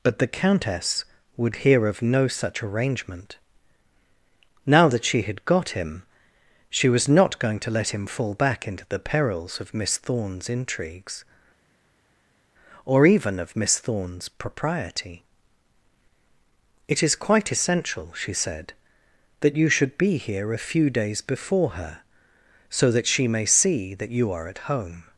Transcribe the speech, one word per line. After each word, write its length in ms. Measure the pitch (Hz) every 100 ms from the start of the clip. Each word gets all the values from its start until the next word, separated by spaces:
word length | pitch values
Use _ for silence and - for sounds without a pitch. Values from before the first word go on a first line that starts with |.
But 140 | 131 -
the 100 | 131
countess 760 | - 190 196 107 87 - - - _ _ -
would 200 | 117 -
hear 280 | 139 131
of 160 | 107 101
no 260 | 117 131 131
such 360 | - 101 -
arrangement. 760 | 107 104 135 123 - 87 101 - _ _ _ _ _ _ _ _ _ _ _ _
Now 220 | - 151 170
that 180 | 120
she 160 | - 123
had 240 | 101 101
got 240 | - 180 -
him, 340 | 101 80 82 _ _ _ _ _ _ _
she 200 | - 131
was 180 | 120 131
not 320 | 151 185 -
going 200 | 113 107
to 120 | -
let 180 | 110 104
him 180 | 104 98
fall 260 | - 110
back 340 | 101 139 117 -
into 180 | 92 -
the 100 | 98
perils 600 | - 151 135 87 87 -
of 140 | 98
Miss 240 | 113 101 -
Thorne's 520 | - 123 101 92 -
intrigues, 760 | 120 127 - 82 90 - - - _ _ _ _ _ _ _ _ _ _ _ _ _ _ - -
or 200 | 135
even 340 | 156 208 107 95
of 160 | 85
Miss 240 | 113 101 -
Thorne's 500 | - 107 92 90 -
propriety. 960 | _ 104 - 147 170 90 - 90 87 _ _ _ _ _ _ _ _ _ _ _ _ _ _ _ _ -
"It 160 | 156
is 120 | 156
quite 360 | - - 214 208
essential," 600 | 123 - 175 - - 82
she 200 | - -
said, 400 | 92 - 78 80 - _ _ _ _ _ _
"that 160 | 147 147
you 100 | 156
should 300 | - 135 -
be 200 | 196 160
here 360 | - 98 107
a 140 | 113 -
few 220 | 165 147
days 320 | 123 107 107
before 500 | - 131 - 190 151
her, 300 | 92 80 78 _ _ _ _ _ _ _
so 220 | - 131
that 160 | 117 -
she 200 | - 123
may 180 | 110
see 480 | 107 - 196 143 95
that 160 | 95 117
you 220 | 120 113
are 160 | 87 82
at 220 | 98 -
home." 340 | 139 92 85 -